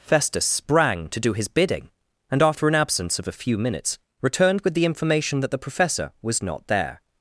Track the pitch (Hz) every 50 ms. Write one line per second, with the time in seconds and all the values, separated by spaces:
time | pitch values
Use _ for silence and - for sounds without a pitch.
0 | _ - 160 151 - - - 85 - - - - _ - 143 165 156 131 98 85
1 | 82 80 - 113 117 120 101 113 104 - _ 156 180 175 98 - - - _ _
2 | _ _ _ _ _ _ 135 135 160 156 147 - 151 151 156 151 151 - - -
3 | 90 85 - - 90 92 - - - 127 117 101 110 123 101 71 - - - _
4 | _ _ _ _ - 131 - - 185 185 190 202 - 190 156 170 170 170 160 -
5 | 165 160 156 156 147 - 147 139 135 127 139 131 - 139 - - 185 170 - -
6 | 80 67 _ _ - 113 110 - 104 90 78 - _ - 107 98 82 65 62 -
7 | _ _ _ _